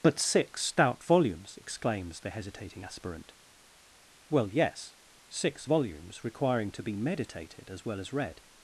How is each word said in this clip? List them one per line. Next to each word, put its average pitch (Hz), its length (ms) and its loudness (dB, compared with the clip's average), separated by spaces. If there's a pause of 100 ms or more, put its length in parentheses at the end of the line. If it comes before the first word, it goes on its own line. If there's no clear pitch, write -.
'But - 160 6
six - 440 2
stout - 400 4
volumes!' 113 540 4
exclaims 98 640 -4
the 101 100 -6
hesitating 101 540 -10
aspirant: 87 520 -10 (960)
Well, 123 220 4
yes; 127 440 0 (340)
six - 360 -4
volumes 104 640 -2
requiring 117 480 0
to - 100 -10
be 104 120 -4
meditated 110 760 -6
as 92 140 -12
well 104 160 -4
as 92 120 -10
read. 131 280 -4 (220)